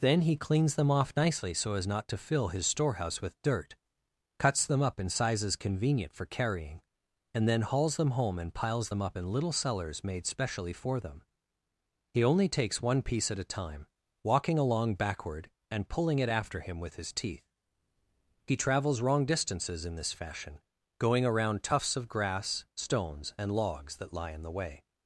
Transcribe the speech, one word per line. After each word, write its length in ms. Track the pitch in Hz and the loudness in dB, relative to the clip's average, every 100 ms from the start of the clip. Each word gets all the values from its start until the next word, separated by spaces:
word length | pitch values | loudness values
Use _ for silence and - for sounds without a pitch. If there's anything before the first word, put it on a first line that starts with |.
Then 200 | 135 170 | 6 4
he 140 | 165 | 4
cleans 400 | 151 - 156 160 | 2 4 4 4
them 140 | - 143 | 4 4
off 240 | 139 135 | 4 2
nicely 380 | - 165 - - | 2 2 0 -4
so 220 | 82 110 | -2 -2
as 100 | 101 | -2
not 220 | 95 104 - | 0 -2 -2
to 100 | 104 | -8
fill 300 | - 151 98 | 0 0 2
his 180 | 95 | 0
storehouse 560 | 90 - 151 101 85 - | 0 2 0 0 -4 -4
with 180 | 92 _ | -6 _
dirt; 320 | 147 113 - - _ _ _ _ _ _ | 0 0 -4 -18 _ _ _ _ _ _
cuts 260 | 139 - | 2 4
them 160 | - 139 | 2 2
up 180 | 139 - | 2 0
in 100 | 92 | -4
sizes 460 | - 113 110 101 | 0 2 2 0
convenient 560 | - 101 95 123 139 78 | -2 -2 0 2 2 -2
for 140 | - | -8
carrying, 560 | 92 - 120 92 76 82 _ _ _ _ _ | -8 -2 -2 -2 -6 -12 _ _ _ _ _
and 120 | 117 110 | 2 4
then 140 | 113 | 4
hauls 360 | 110 135 156 147 | 2 2 2 2
them 200 | 151 123 | 2 2
home 220 | 117 90 | 0 -2
and 120 | 85 | -4
piles 380 | - 113 117 117 | -4 -2 -2 -2
them 160 | 101 | -2
up 160 | 98 95 | -2 -2
in 160 | 90 | -2
little 200 | 117 170 | -2 -2
cellars 500 | - 139 104 80 - | -2 -2 -2 -4 -4
made 240 | 98 92 - | -4 -4 -6
specially 460 | - 131 - 87 | -4 -4 -4 -6
for 280 | 87 127 131 | -6 -4 -4
them. 220 | 82 71 _ _ _ _ _ _ _ _ _ | -4 -14 _ _ _ _ _ _ _ _ _
He 100 | 120 | 4
only 240 | 117 180 196 | 6 6 4
takes 320 | - 110 - | 2 0 0
one 220 | 120 131 | 2 2
piece 300 | - 117 - | 2 -2 0
at 100 | 98 | -4
a 100 | - | -4
time, 360 | - 85 73 78 _ _ _ | -6 -6 -8 -16 _ _ _
walking 360 | 107 135 - 160 | 2 2 4 2
along 380 | 135 113 117 95 | 2 2 2 0
backward 520 | 104 95 - 78 - _ _ | -2 -2 -8 -10 -12 _ _
and 180 | 107 98 | -6 -4
pulling 300 | - 165 143 | -2 0 2
it 100 | 123 | 2
after 320 | 113 107 95 | 0 -2 -8
him 180 | - 85 | -6 -8
with 180 | 85 - | -8 -8
his 140 | 82 | -10
teeth. 380 | - 107 80 _ _ _ _ _ _ _ _ _ _ - | -6 -6 -8 _ _ _ _ _ _ _ _ _ _ -4
He 80 | |
travels 460 | 135 - 135 147 123 | 0 2 2 2 0
wrong 240 | 127 143 | 2 2
distances 580 | 135 160 - 90 - 85 | 2 0 0 -4 -4 -6
in 120 | 85 | -6
this 180 | 82 78 | -6 -8
fashion, 480 | - 82 - - 76 _ _ _ _ | -8 -10 -10 -12 -16 _ _ _ _
going 260 | 117 123 | 2 4
around 380 | 127 110 110 104 | 2 2 2 0
tufts 340 | - 143 - 135 | 0 0 0 -4
of 100 | 117 | -4
grass, 600 | 110 101 95 - - - | -2 0 -2 -4 -8 -8
stones, 580 | - - 127 85 73 - - | -12 -2 0 -2 -8 -12 -6
and 120 | 104 | -2
logs 460 | 104 104 76 73 - | 0 0 -4 -12 -14
that 160 | 90 | -10
lie 200 | 87 82 | -8 -8
in 100 | 78 | -8
the 80 | 80 | -8
way. 320 | 90 87 73 _ _ | -6 -6 -10 _ _